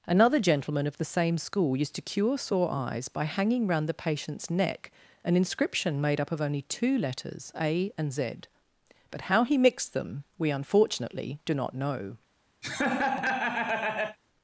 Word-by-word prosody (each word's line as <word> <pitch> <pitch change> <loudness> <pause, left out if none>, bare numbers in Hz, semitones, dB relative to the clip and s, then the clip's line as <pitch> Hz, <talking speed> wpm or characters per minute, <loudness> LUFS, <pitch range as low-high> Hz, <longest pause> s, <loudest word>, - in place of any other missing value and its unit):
Another 225 - +7
gentleman 150 - +2
of 145 -1 -6
the 160 - -2
same 170 0 +1
school 155 -4 0
used 150 +1 -2
to - - -5
cure 220 +7 0
sore 185 -8 0
eyes 125 -1 -4
by 150 - -3
hanging 210 +8 +1
round 155 -4 +1
the 165 - -1
patient's 150 -2 -4
neck 175 +1 -1 0.3
an 175 - +2
inscription 180 - +1
made 145 0 +1
up 145 - -2
of 165 -2 -3
only 145 -1 -1
two 245 - 0
letters, 135 - -5
A 165 +5 0
and 155 -2 -3
Z; 130 -3 -4 0.7
but - - -9
how 195 +6 +4
he 285 +2 +3
mixed 255 -1 +4
them 135 +1 -5 0.2
we 160 -2 +1
unfortunately 140 - +1
do 160 - +1
not 130 -3 -3
know. 130 -6 -5
155 Hz, 160 wpm, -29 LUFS, 145-195 Hz, 0.7 s, Another